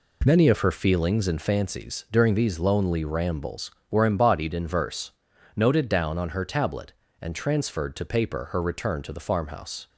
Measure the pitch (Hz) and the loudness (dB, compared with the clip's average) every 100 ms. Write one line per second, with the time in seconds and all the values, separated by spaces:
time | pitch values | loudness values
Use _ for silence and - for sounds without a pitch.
0 | _ _ 139 120 151 104 95 - 98 90 | _ _ 4 6 6 6 2 2 2 4
1 | 82 110 92 80 - 101 98 - - - | 2 2 0 -2 0 0 0 -6 -10 -14
2 | - 113 113 101 117 85 92 104 95 82 | -2 2 4 2 0 0 2 2 2 0
3 | 76 80 87 80 65 - - _ _ 107 | -2 -2 -2 -2 -6 -10 -14 _ _ 0
4 | 110 101 117 82 80 85 82 87 65 - | 2 4 4 2 0 -4 -2 -2 -2 -8
5 | - _ _ _ _ - 113 156 123 95 | -14 _ _ _ _ 0 2 2 0 0
6 | 78 85 87 95 92 147 113 64 - _ | 0 -2 -4 -4 -4 -2 -2 -4 -12 _
7 | _ _ 82 85 147 151 143 - 73 - | _ _ -10 -4 -2 -2 -2 -4 -6 -6
8 | 85 117 113 - 65 92 87 85 107 78 | -2 -2 -2 -4 -4 -2 -2 -2 -4 -4
9 | 69 78 - 90 76 - 98 - - | -6 -10 -2 -2 -2 -10 -12 -14 -14